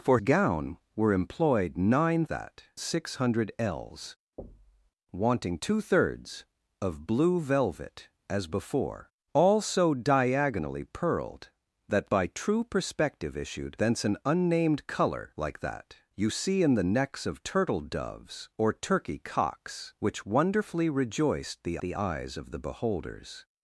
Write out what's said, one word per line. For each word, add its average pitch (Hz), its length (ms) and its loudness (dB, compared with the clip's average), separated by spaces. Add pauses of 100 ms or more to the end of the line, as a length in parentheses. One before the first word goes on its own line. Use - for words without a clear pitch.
For 131 180 6
gown 101 580 2 (160)
were 110 180 4
employed 95 640 2
nine 156 520 2
that - 340 -10 (180)
six - 360 -6
hundred 117 440 2
ells, 69 560 -6 (960)
wanting 98 460 0
two 214 260 0
thirds, 71 640 0 (360)
of 78 260 -4
blue 165 320 2
velvet, 135 720 -2 (200)
as 95 200 -4
before, 78 600 -4 (220)
all 190 280 6
so 175 340 2
diagonally 123 880 0
purled, - 680 -4 (360)
that 101 220 0
by 92 180 4
true 220 380 -2
perspective 131 720 -4
issued 69 420 -8
thence 110 240 2
an 104 220 2
unnamed 165 600 2
colour, 76 500 -2
like 76 240 -4
that - 340 -8 (220)
you 107 120 0
see 190 340 0
in 143 120 6
the 101 80 2
necks 110 420 0
of 85 200 -6
turtle 95 360 0
doves 60 760 -8
or 110 160 2
turkey - 460 -2
cocks, - 840 -6
which - 260 -2
wonderfully 165 640 0
rejoiced 131 760 -2
the 85 160 -2
the 90 160 -4
eyes 76 420 -4
of 64 140 -10
the 78 80 -8
beholders. 69 880 -6 (180)